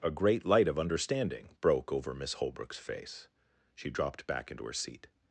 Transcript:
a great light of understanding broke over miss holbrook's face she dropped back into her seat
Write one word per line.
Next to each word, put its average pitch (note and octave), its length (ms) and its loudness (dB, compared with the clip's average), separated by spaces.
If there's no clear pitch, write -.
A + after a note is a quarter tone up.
a E2 60 0
great G2 380 2
light G2+ 200 8
of D2 120 0
understanding E2 680 -2
broke C#2+ 320 4
over C2+ 220 -4
miss C#2 260 -6
holbrook's - 380 -4
face - 500 -10
she - 140 -10
dropped C#2 380 -4
back C2 240 -4
into - 140 -10
her A#1 80 -8
seat - 340 -10